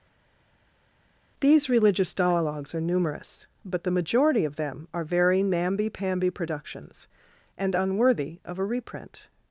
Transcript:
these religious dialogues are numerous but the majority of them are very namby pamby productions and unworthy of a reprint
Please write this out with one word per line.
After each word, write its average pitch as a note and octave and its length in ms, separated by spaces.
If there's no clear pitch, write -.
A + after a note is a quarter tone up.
these C#4+ 280
religious G#3 460
dialogues E3 600
are E3 60
numerous E3 640
but F3 220
the F3+ 60
majority A3+ 560
of D3 100
them D3+ 380
are E3+ 100
very F3+ 380
namby G3 480
pamby F#3 400
productions - 800
and F#3+ 160
unworthy F#3+ 720
of F3 120
a F#3+ 60
reprint - 640